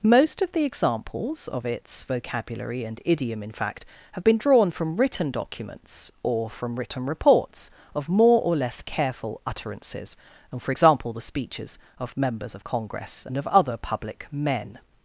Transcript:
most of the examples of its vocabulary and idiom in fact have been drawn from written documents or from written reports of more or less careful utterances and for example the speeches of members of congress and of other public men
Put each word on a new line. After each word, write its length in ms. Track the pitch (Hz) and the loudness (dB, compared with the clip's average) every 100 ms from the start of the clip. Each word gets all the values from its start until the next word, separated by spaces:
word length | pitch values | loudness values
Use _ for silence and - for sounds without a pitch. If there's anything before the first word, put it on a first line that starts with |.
most 380 | 214 240 302 - | 8 6 6 2
of 100 | 370 | 0
the 100 | 330 | 0
examples 840 | 294 - 143 113 - 117 220 320 - | -2 0 0 0 -6 -6 -6 -4 -6
of 160 | 127 | -4
its 400 | 120 120 - - | -4 -6 -4 -4
vocabulary 800 | - 127 - 123 - 110 113 123 | -2 -4 -4 -6 -6 -8 -6 -6
and 160 | 113 110 | -6 -6
idiom 380 | - 165 120 110 | 0 0 0 -4
in 80 | 104 | -8
fact 340 | - 107 - - - - | -6 -6 -6 -18 -20 -14
have 100 | - | 2
been 160 | 220 226 | 2 4
drawn 320 | 285 262 190 | 6 6 6
from 260 | - 160 170 | 0 -4 0
written 320 | 262 - 151 | 0 0 -2
documents 840 | 120 - - 104 - - - - _ | -2 -6 -10 -10 -12 -4 -2 -2 _
or 260 | 120 113 110 | -2 -2 -4
from 300 | - 120 120 | -6 -6 -4
written 260 | 117 131 | -6 -4
reports 640 | 131 151 294 214 - - - - - | -4 2 6 6 4 -6 -8 -8 -8
of 140 | - 143 | -6 0
more 340 | 196 233 233 | 4 6 6
or 140 | - | 2
less 260 | 160 123 - | 0 0 -4
careful 600 | - - 139 120 110 - | -6 -2 -2 -4 -10 -8
utterances 720 | - - 110 104 - 104 98 - - - _ | -6 -6 -6 -6 -6 -4 -6 -10 -14 -20 _
and 80 | 131 | -8
for 100 | - | -4
example 440 | 131 160 139 120 | 6 6 6 -2
the 60 | 113 | -4
speeches 600 | - 147 120 - 107 - _ _ | -4 -4 -6 -8 -8 -10 _ _
of 160 | 123 - | -8 0
members 380 | 135 113 110 | 0 0 -6
of 100 | 98 - | -6 -4
congress 580 | 120 107 107 101 - - | -6 -4 -6 0 0 0
and 120 | 131 | -4
of 100 | 165 | 4
other 300 | 196 143 117 | 4 4 -4
public 480 | - 110 107 - - | -4 -4 -6 -10 -10
men 500 | 143 147 120 98 104 _ _ | -4 -2 -2 -4 -14 _ _